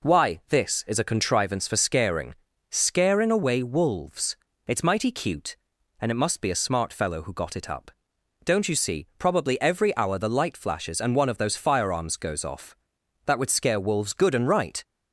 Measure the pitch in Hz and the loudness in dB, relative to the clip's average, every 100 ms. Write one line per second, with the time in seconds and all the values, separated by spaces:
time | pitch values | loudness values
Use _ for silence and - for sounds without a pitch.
0 | - 175 131 78 _ 143 92 - - 107 | 6 4 4 -2 _ 0 2 -4 -2 -2
1 | 107 110 - 117 98 98 - 110 - 139 | 0 0 2 2 2 -2 -2 0 2 2
2 | 107 82 60 - _ _ _ - - - | 2 0 -6 -14 _ _ _ -2 0 2
3 | 185 202 226 226 139 123 123 139 165 95 | 4 4 2 2 2 0 0 2 2 0
4 | 69 - - - _ _ - 123 170 208 | -6 -6 -6 -6 _ _ -4 0 2 2
5 | 254 - 107 76 - - _ _ _ _ | 0 -2 -4 -4 -8 -16 _ _ _ _
6 | 113 117 160 - 98 87 - 127 113 - | -4 0 -2 -2 -4 -2 -2 -2 -2 -2
7 | 98 82 80 87 87 95 - 69 - _ | -2 -2 -8 -6 -6 -6 -8 -10 -12 _
8 | _ _ _ _ - 190 202 151 - 80 | _ _ _ _ 0 0 2 -2 -2 -4
9 | - _ 180 175 135 127 147 180 214 120 | -8 _ 2 2 0 0 0 2 0 2
10 | 101 95 110 123 160 - 98 78 - 82 | 0 0 0 0 -2 -4 -6 -6 -6 -4
11 | 120 127 135 110 107 - 156 135 101 85 | 0 2 2 0 -2 0 2 2 2 -2
12 | 80 - 82 76 76 - - - _ _ | -4 -6 -4 -6 -6 -10 -14 -20 _ _
13 | _ _ - 131 131 - 131 107 95 104 | _ _ -2 0 0 0 0 0 0 0
14 | 104 - 190 127 123 208 98 - - _ | -2 2 2 4 2 0 0 -8 -14 _
15 | _ | _